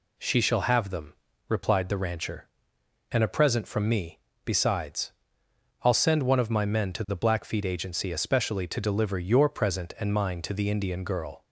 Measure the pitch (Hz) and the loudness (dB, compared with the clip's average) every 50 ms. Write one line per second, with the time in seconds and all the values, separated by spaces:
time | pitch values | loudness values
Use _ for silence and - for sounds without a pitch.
0 | _ _ _ _ - - - 127 110 - 123 101 92 - 123 123 101 95 92 85 | _ _ _ _ -6 0 0 2 2 2 0 0 2 2 2 2 2 0 -6 -6
1 | 76 73 - _ _ _ _ _ _ _ 113 101 - - 104 95 95 92 104 95 | -6 -8 -18 _ _ _ _ _ _ _ -4 0 2 2 2 2 2 0 -2 -2
2 | 95 87 87 85 - - 85 - - _ _ _ _ _ _ _ _ _ _ _ | -2 -4 -4 -6 -6 -8 -8 -12 -14 _ _ _ _ _ _ _ _ _ _ _
3 | _ _ - 120 113 104 - - 151 139 117 120 101 - - 107 104 110 117 104 | _ _ 0 0 2 2 4 2 4 4 4 0 -4 -2 -2 0 0 2 0 0
4 | 85 82 - _ _ _ _ _ _ - 104 - - 120 101 90 80 73 - - | -2 -6 -12 _ _ _ _ _ _ -4 -2 0 2 2 0 0 -4 -6 -8 -8
5 | - - _ _ _ _ _ _ _ _ _ _ _ _ _ _ - 123 120 - | -8 -8 _ _ _ _ _ _ _ _ _ _ _ _ _ _ 2 2 4 4
6 | - 165 160 156 135 127 131 127 120 107 113 107 104 101 104 110 104 95 90 - | 2 2 2 2 2 2 2 2 2 2 2 2 2 2 0 0 0 -2 -2 -6
7 | 104 - 101 92 - 110 110 107 - - - 104 101 95 92 87 - 95 87 - | -4 -4 -2 2 2 2 2 2 -2 -4 -4 -2 -2 -2 -2 -4 -6 -6 -6 -4
8 | - 92 85 80 - - 135 127 - - 104 98 92 85 - 107 101 107 101 107 | -4 -4 -4 -4 -2 0 0 0 0 0 -2 -4 -4 -2 -4 -2 -2 0 0 0
9 | 110 95 98 92 87 92 113 131 147 143 _ - - 101 85 92 87 85 - - | 0 0 -2 -4 0 4 4 4 4 4 _ 0 0 0 0 -2 -6 -8 -6 -4
10 | 107 104 104 104 101 92 90 87 - - 101 98 101 101 104 107 98 92 90 92 | -2 0 0 0 0 -2 -4 -6 -6 -4 -2 -2 0 0 0 0 -2 -2 -4 -4
11 | 92 90 95 87 80 73 - - _ _ | -2 -2 -4 -4 -4 -8 -10 -14 _ _